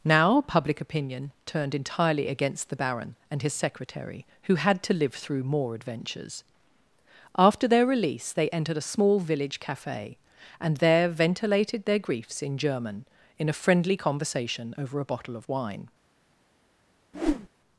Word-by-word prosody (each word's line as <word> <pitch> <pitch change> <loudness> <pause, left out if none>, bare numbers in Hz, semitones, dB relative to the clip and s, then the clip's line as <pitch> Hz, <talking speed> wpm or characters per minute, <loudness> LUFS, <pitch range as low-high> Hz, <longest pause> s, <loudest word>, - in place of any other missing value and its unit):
Now 160 - +7
public 160 - +1
opinion 140 -2 -5
turned 150 -4 -3
entirely 150 +1 +1
against 140 0 -2
the - - -5
baron 125 -4 -4
and 145 -1 -5
his 150 -2 0
secretary, - - -6 0.2
who 190 - +4
had 190 +3 +3
to 210 - +2
live 145 -8 0
through 140 -3 -4
more 135 -4 -1
adventures. 120 0 -9 0.9
After 200 +7 +7
their 235 0 +7
release 250 -8 0
they 160 -4 +1
entered 165 -1 -2
a 150 - -4
small 205 -1 +4
village 145 -6 -2
cafe, - - -8 0.4
and 160 -3 0
there 165 +3 +6
ventilated 200 +6 +1
their 210 0 +3
griefs 120 - -5
in 140 -2 -4
German 125 -6 -3 0.3
in 160 -1 -2
a 155 - +1
friendly 185 +4 +3
conversation 140 -7 -3
over 145 0 -5
a - - -5
bottle 125 -1 -7
of 110 - -14
wine. 130 -7 -5
150 Hz, 145 wpm, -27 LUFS, 135-180 Hz, 0.9 s, Now